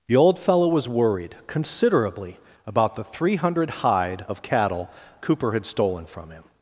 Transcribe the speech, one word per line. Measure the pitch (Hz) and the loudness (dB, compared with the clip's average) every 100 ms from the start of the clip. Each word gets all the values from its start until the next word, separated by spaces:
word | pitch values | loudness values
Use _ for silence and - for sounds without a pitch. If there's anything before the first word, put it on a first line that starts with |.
| - | 4
The | |
old | 123 170 185 | 6 6 4
fellow | - 180 175 | 2 4 4
was | 165 123 | 2 0
worried | 120 113 98 85 - - | 0 2 0 -6 -16 -8
considerably | 151 156 - 233 170 104 101 92 - _ _ - | -6 -4 0 2 4 0 -4 -12 -14 _ _ -2
about | 107 110 | 0 0
the | - | -2
three | 107 - 175 | -14 -4 -2
hundred | 196 175 170 160 | 0 0 0 -4
hide | - 127 95 90 92 90 | -2 0 2 0 -6 -8
of | 101 | -10
cattle | - 127 101 90 90 - - _ | -2 0 0 -2 -8 -14 -20 _
Cooper | - 156 120 | -4 -2 0
had | 107 98 | -2 -4
stolen | - 101 90 82 | -2 -2 -2 -10
from | - 82 | -16 -16
him. | 82 _ _ | -20 _ _